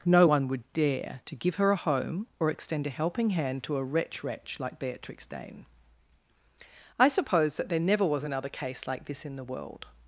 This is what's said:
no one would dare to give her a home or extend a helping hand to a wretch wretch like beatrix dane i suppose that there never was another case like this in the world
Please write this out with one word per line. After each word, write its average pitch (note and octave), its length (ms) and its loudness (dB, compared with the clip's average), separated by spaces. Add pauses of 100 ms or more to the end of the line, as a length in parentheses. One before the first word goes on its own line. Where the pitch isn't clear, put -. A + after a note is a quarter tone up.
no F3+ 220 8
one D3 240 6
would B2+ 260 -6
dare C#3+ 520 0
to - 100 -12
give F3 220 -2
her G3 160 4
a G3 40 4
home D3 520 -2 (100)
or D#3 120 2
extend D3+ 360 -4
a C#3+ 40 -2
helping E3+ 400 0
hand C#3 340 -2
to D3+ 120 -2
a C3+ 80 -2
wretch C#3+ 380 -4
wretch - 380 -8
like - 180 -6
beatrix - 480 -10
dane - 400 -14 (1300)
i B3+ 80 10
suppose E3 480 2
that - 120 -4
there E3 120 0
never G3 240 2
was D3 200 0
another C#3 240 -4
case - 380 -8
like C3 200 -6
this - 180 -8
in C#3 120 -8
the C3+ 80 -10
world D2 440 -10 (180)